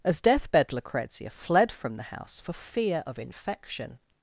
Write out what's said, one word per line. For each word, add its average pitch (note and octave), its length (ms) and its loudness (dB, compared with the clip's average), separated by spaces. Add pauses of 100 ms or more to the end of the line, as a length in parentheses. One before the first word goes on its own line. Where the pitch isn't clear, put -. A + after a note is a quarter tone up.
As F3 160 2
deathbed A3+ 540 4
Lucrezia - 560 -6
fled F#3+ 420 4
from A2+ 260 -8
the G#2+ 120 -12
house - 300 -10
for - 140 -10
fear F#3+ 500 -4
of C3 160 -10
infection. B2 800 -10 (240)